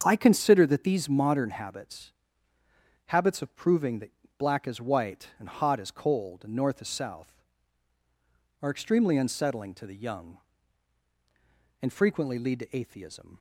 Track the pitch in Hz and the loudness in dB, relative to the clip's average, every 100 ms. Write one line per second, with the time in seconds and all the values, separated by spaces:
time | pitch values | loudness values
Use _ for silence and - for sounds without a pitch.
0 | 180 214 247 196 - 196 156 143 190 190 | 2 4 6 6 6 8 8 4 2 -2
1 | 147 139 143 143 113 95 101 98 - - | 0 2 2 0 -2 -6 -10 -12 -18 -20
2 | - _ _ _ _ _ _ _ _ _ | -20 _ _ _ _ _ _ _ _ _
3 | - 170 185 - 139 - 175 175 139 110 | 0 2 2 -2 -12 -2 2 2 0 -6
4 | 104 _ _ _ 143 143 135 117 120 135 | -10 _ _ _ -2 -2 -4 -8 0 0
5 | 107 92 - _ 101 - 147 131 95 - | 0 -8 -20 _ -16 -2 0 0 -4 -4
6 | 151 135 95 92 104 117 139 131 113 - | -2 -2 -4 -14 -8 -2 -2 -2 -10 -8
7 | 127 82 - _ _ _ _ _ _ _ | -8 -10 -18 _ _ _ _ _ _ _
8 | _ _ _ _ _ _ 143 139 - 226 | _ _ _ _ _ _ -8 -6 0 2
9 | 208 143 127 - 147 117 98 90 104 101 | 4 2 2 -2 -4 -4 -10 -14 -16 -10
10 | 117 98 85 87 _ _ _ _ _ _ | -10 -10 -14 -20 _ _ _ _ _ _
11 | _ _ _ _ _ _ _ _ 127 - | _ _ _ _ _ _ _ _ -8 0
12 | 202 190 139 123 127 123 113 131 117 101 | 0 2 -4 -2 -4 -4 -6 -8 -8 -14
13 | 85 - 85 87 | -18 -18 -20 -20